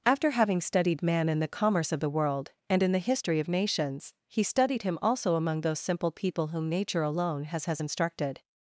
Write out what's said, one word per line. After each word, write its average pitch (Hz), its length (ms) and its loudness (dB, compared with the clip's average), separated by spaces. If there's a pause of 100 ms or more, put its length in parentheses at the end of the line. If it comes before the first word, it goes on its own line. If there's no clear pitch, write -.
After 277 280 4
having 208 300 2
studied 175 420 0
man 165 260 2
in 156 100 2
the 156 80 0
commerce 196 440 0
of 147 80 -2
the 147 100 0
world, 143 440 -2 (140)
and 185 140 2
in 185 100 4
the 185 140 0
history 180 340 0
of 151 80 -2
nations, 170 680 -2 (120)
he - 140 -2
studied 254 400 2
him 175 180 -2
also 208 360 0
among 160 260 0
those 156 180 0
simple 175 300 -2
people 165 380 -2
whom 160 200 -4
nature 175 360 -2
alone 151 400 -2
has 156 220 -6
has 160 180 -2
instructed. 151 600 -4 (220)